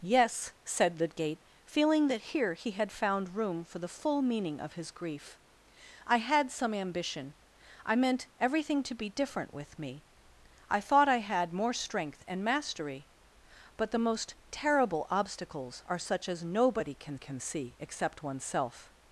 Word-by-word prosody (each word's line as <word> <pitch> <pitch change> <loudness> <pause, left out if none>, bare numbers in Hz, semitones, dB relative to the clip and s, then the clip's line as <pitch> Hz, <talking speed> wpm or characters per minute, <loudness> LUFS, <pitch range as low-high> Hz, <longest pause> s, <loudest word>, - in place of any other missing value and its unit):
"Yes," 235 +4 +4
said 170 -2 +3
Lydgate, 160 -1 -2 0.2
feeling 305 0 +5
that 250 -6 -2
here 245 - +2
he 235 +8 -5
had 210 0 -1
found 195 -3 0
room 190 -7 -1
for 170 - -11
the 175 0 -7
full 290 -2 +1
meaning 205 - 0
of 150 - -8
his 165 -2 -8
grief. 155 -4 -9 0.7
"I 240 - +7
had 280 +4 +4
some 240 -5 -1
ambition. 175 -7 -4 0.5
I 220 - +3
meant 255 +1 +3
everything 295 +3 +2
to 255 -1 -5
be 220 -2 -5
different 275 +7 -3
with 145 0 -12
me. 145 -1 -9 0.7
I 205 - +4
thought 285 +6 +7
I 255 -3 +6
had 180 -6 0
more 225 +7 +1
strength 165 - -3
and 185 +1 -4
mastery. 195 - -1 0.7
But 220 0 -1
the 235 - +2
most 230 -1 0 0.2
terrible 265 - +3
obstacles 180 -9 -3
are 180 -1 -2
such 185 +1 -2
as 175 -2 -4
nobody 210 - +2
can 140 0 -11
can 135 -1 -10
see 130 -6 -5
except 160 +1 -4
oneself." 135 -2 -4
195 Hz, 160 wpm, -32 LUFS, 160-245 Hz, 0.7 s, I